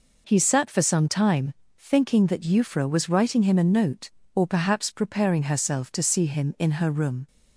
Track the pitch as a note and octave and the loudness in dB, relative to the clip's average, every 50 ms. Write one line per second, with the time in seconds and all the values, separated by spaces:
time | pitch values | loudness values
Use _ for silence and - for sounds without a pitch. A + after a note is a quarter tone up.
0 | _ _ _ _ _ - G#3+ F#3+ - - - C4+ D4 - - G3 D#3+ - F#3 D#3+ | _ _ _ _ _ 2 2 2 2 4 2 0 0 0 -2 -2 -2 0 0 0
1 | D#3 D3+ - F3+ G#3+ G#3 F3 C#3 C3 C#3 - - - _ _ _ - - - C#4 | 0 0 0 0 2 2 2 0 -2 -4 -8 -12 -20 _ _ _ -6 0 0 0
2 | C4+ - - A3 G3 E3+ F3+ E3+ E3+ D#3+ F3+ A3+ A#3+ - - D#3 C#3 C3+ D3+ E3 | 2 2 4 2 4 2 0 -4 -2 0 0 0 0 0 -2 -2 -2 0 0 -2
3 | D#3+ E3+ E3+ F#3 A3+ A#3+ - B3 G3+ G3 F#3+ F#3 E3+ F3 G3 A3+ G#3+ D3 B2+ _ | 0 0 0 0 0 0 0 0 2 4 4 4 4 4 2 2 2 0 -2 _
4 | - - _ - - _ _ F#3+ F#3 F3 - F3 E3 G3 G#3 G#3+ - - - - | -12 -20 _ -20 -20 _ _ -2 -2 0 0 -2 0 0 -2 -2 -4 -10 -6 -6
5 | A3 - - G3+ G#3 F#3+ F3 D#3+ C#3+ C#3 D3+ C3 - - D3 C3 B2+ - - - | -6 -4 -2 -2 0 0 0 0 0 -2 -2 -2 -2 -4 -4 -4 -6 -6 -6 -4
6 | D#3+ - - F#3+ F3 D3 C#3+ D3+ C#3 C#3+ - _ - D#3+ D3+ D#3 F3 D#3+ D3 D3 | -2 -2 0 0 0 -2 -2 -2 -4 -4 -4 _ -2 -2 0 0 -2 -2 -2 -2
7 | D#3 C#3+ B2+ B2+ C3+ _ _ _ _ _ _ | -2 -4 -4 -6 -10 _ _ _ _ _ _